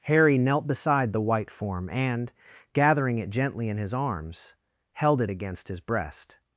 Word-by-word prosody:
Harry 155 -1 +6
knelt 140 +4 +2
beside 140 -4 +1
the 110 - 0
white 110 -1 0
form 90 -3 -6
and, 120 0 -2 0.4
gathering 145 -5 +4
it 100 -2 -6
gently 115 0 -2
in 105 0 -4
his 105 +2 -4
arms, 90 - -5 0.4
held 150 -3 +3
it 115 -4 0
against 95 -1 -7
his 95 -3 -8
breast. 100 -8 -5
120 Hz, 165 wpm, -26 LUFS, 100-140 Hz, 0.4 s, Harry